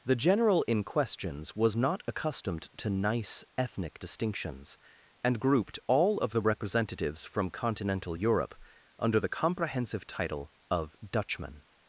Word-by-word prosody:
The 130 +2 +4
General 190 - +5
in 110 -3 +1
questions 75 -5 -2
was 110 0 +4
not 135 - +2
accustomed 100 - -2
to - - -2
nice 105 +2 +1
ethnic 100 -10 -4
distinctions, 100 - -2 0.5
and 125 -2 +3
grouped 130 -4 +2
all 170 - +5
of 110 - 0
the 115 -1 +2
representatives 105 -7 0
from 100 -4 -2
Continental 100 -5 -2
Europe 110 +8 +1 0.4
under 110 -1 +3
the - - -1
comprehensive 160 - -1
title 70 -1 -5 0.2
of 80 -2 -2
"Dutchmen." 75 -5 -3
110 Hz, 130 wpm, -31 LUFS, 95-130 Hz, 0.5 s, General